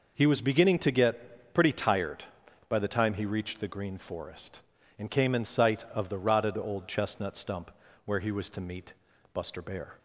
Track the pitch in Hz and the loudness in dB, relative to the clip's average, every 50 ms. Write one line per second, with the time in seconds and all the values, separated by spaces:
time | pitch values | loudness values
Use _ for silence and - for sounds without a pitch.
0 | _ _ _ - 143 151 147 135 110 135 135 151 175 190 180 170 - 151 120 127 | _ _ _ 4 6 6 6 4 2 2 4 6 6 6 4 4 2 2 4 6
1 | 123 117 113 - - - - - - - _ - 170 160 - - - 113 101 95 | 4 4 2 -2 -16 -20 -20 -20 -20 -2 _ 4 4 4 2 2 2 2 2 2
2 | 87 76 71 - - - - _ _ - _ _ _ _ 113 107 101 101 - 120 | 0 -2 -6 -12 -16 -20 -20 _ _ -20 _ _ _ _ 0 0 0 0 2 2
3 | 113 110 104 101 107 101 104 107 107 - - - 107 95 - 98 101 98 95 92 | 2 2 2 -2 -4 -2 -2 -4 -4 -4 -8 -8 -8 -8 -6 -8 -8 -8 -8 -10
4 | - - 92 82 76 - - - - - - - _ _ _ _ _ _ _ - | -10 -10 -10 -10 -10 -12 -12 -12 -14 -14 -14 -16 _ _ _ _ _ _ _ -10
5 | 104 104 - 143 131 131 127 120 110 - - - 117 113 110 101 - - - 113 | -10 -2 0 0 2 2 0 -2 -2 -2 2 4 4 4 4 0 -8 -8 -6 -6
6 | 101 90 101 95 90 110 110 107 104 107 92 87 85 107 101 98 90 - - - | -4 -4 -6 -2 2 2 2 4 2 0 -4 -4 -6 -4 -6 -6 -8 -4 -2 -2
7 | 104 - - - 104 98 - - - - 98 87 87 - - _ _ - - _ | -2 -2 -4 -6 -8 -8 -8 -8 -8 -6 -6 -8 -8 -14 -20 _ _ -20 -20 _
8 | _ - 104 95 90 107 101 101 92 - - 101 92 90 90 92 - - - _ | _ -2 -2 -2 0 -2 -4 -4 -6 -6 -8 -8 -8 -8 -10 -12 -14 -16 -20 _
9 | _ _ _ _ _ _ _ 92 87 - - 90 87 - 98 90 73 - - _ | _ _ _ _ _ _ _ -6 -6 -6 -10 -10 -10 -8 -8 -8 -10 -12 -14 _